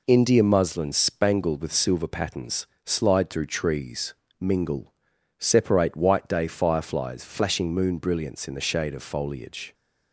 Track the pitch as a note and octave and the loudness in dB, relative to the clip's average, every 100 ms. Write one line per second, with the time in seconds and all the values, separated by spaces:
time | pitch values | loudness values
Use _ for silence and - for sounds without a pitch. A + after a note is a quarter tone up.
0 | - B2 B2 B2 G#2 G2 F2 E2+ D2 C#2 | 6 6 8 6 6 4 2 -2 -4 -2
1 | - _ G2+ G2+ E2+ C#2+ D#2 - - F2 | -2 _ 2 2 0 -4 -4 -2 0 0
2 | D#2+ - D#2+ C#2+ A#1 - - _ - - | -2 -4 -6 -6 -8 -10 -10 _ -8 0
3 | G#2+ F#2+ F2+ D#2+ D2+ - F2 D2+ B1+ A#1 | 4 4 2 -4 -4 -2 -2 -2 -6 -10
4 | - - _ _ F#2+ F#2+ D#2+ C#2+ - _ | -10 -12 _ _ 0 0 0 -4 -8 _
5 | _ _ _ _ - A2+ - F#2+ E2 D#2+ | _ _ _ _ 4 4 4 2 2 2
6 | F2+ G2 - F2 E2 - E2+ D#2+ - D2 | 2 2 0 -4 -4 -2 0 0 -2 -6
7 | B1+ B1 - - G2+ - E2+ F2 F#2 F2 | -6 -10 -14 -4 -2 -2 -2 0 -2 -2
8 | F2+ E2+ D2 - - C#2 - E2+ D2+ C#2 | -2 -2 -4 -10 -10 -6 -4 -2 -4 -8
9 | - D2 C#2+ C#2 A1+ - - _ _ _ | -8 -6 -4 -6 -12 -14 -16 _ _ _
10 | _ | _